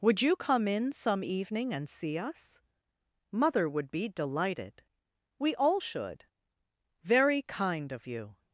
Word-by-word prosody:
"Would 225 0 +5
you 310 +7 +6
come 260 - +2
in 215 +7 +1
some 210 -8 0
evening 205 +7 -3
and 145 +2 -5
see 160 +1 -4
us? 285 - -8 0.7
Mother 230 - +3
would 145 -2 -4
be 180 +9 -2
delighted. 175 +1 -3 0.5
We 305 +3 +1
all 305 +9 +4
should." - - -6 0.8
"Very 275 +4 +6
kind 175 - -3
of 125 -1 -10
you." 110 -4 -9
200 Hz, 140 wpm, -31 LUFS, -, 0.8 s, you